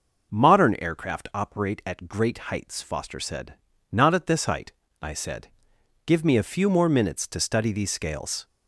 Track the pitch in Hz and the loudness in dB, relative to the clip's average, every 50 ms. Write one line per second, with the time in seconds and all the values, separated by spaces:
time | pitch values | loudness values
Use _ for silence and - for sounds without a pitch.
0 | _ _ _ _ _ _ 101 104 127 156 190 202 180 120 98 - 82 85 80 - | _ _ _ _ _ _ 0 4 6 6 8 8 6 4 4 0 -4 -8 -8 -6
1 | - 90 80 - - - - 101 101 _ - 104 101 95 107 - _ 92 90 - | -8 -8 -8 -8 -10 -10 -8 -8 -8 _ -4 -4 -2 -2 -4 -6 _ -10 -10 -10
2 | 90 85 - 101 113 120 - - - - 95 76 - _ - - - - 90 71 | -12 -10 -2 0 0 0 0 -4 -8 -8 -8 -8 -8 _ -12 -12 -8 -6 -6 -6
3 | - - - 67 - - 85 65 64 - - _ _ _ _ _ _ _ - 104 | -6 -8 -10 -10 -10 -8 -8 -10 -10 -12 -18 _ _ _ _ _ _ _ 2 4
4 | 135 160 175 180 - - 165 160 - - 82 - - - _ _ _ _ _ _ | 4 4 4 2 0 0 -2 0 0 -2 -4 -4 -6 -14 _ _ _ _ _ _
5 | - 76 76 - - - 69 57 - _ _ _ _ _ _ _ _ _ _ _ | -12 -10 -10 -8 -8 -8 -10 -10 -12 _ _ _ _ _ _ _ _ _ _ _
6 | _ - 165 165 156 165 131 110 101 - - 175 190 202 190 175 175 170 151 127 | _ 0 2 2 4 4 4 4 2 0 -2 0 0 2 4 4 4 4 4 4
7 | 110 87 - - - - - - - - - 113 110 113 98 104 101 - - - | 2 2 -2 -4 -8 -6 -4 -6 -4 0 0 0 0 0 -2 -2 -4 -4 -4 -6
8 | - 80 76 - - - - - - _ _ _ _ | -6 -6 -6 -6 -8 -8 -8 -10 -10 _ _ _ _